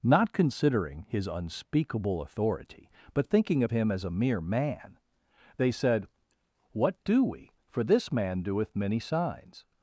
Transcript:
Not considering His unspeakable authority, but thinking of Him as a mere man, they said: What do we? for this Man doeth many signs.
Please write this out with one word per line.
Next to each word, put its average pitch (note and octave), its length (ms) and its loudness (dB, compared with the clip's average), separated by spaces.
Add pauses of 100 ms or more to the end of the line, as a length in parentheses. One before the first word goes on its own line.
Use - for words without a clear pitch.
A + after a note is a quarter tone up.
Not E3 300 4
considering A2 760 0
His G2 180 -2
unspeakable F#2 920 -4
authority, - 680 -6 (240)
but C#3+ 140 0
thinking F#3+ 360 4
of A#2 100 0
Him A2+ 200 2
as F#2+ 140 -4
a F2 60 -4
mere G#2+ 300 0
man, A2+ 560 -4 (600)
they B2+ 140 2
said: A#2 360 0 (640)
What B2+ 320 -2
do B3 220 2
we? C#2+ 260 -8 (160)
for - 160 -4
this F#3+ 280 2
Man F#2 300 0
doeth G2+ 360 -2
many G2+ 220 0
signs. - 640 -6 (180)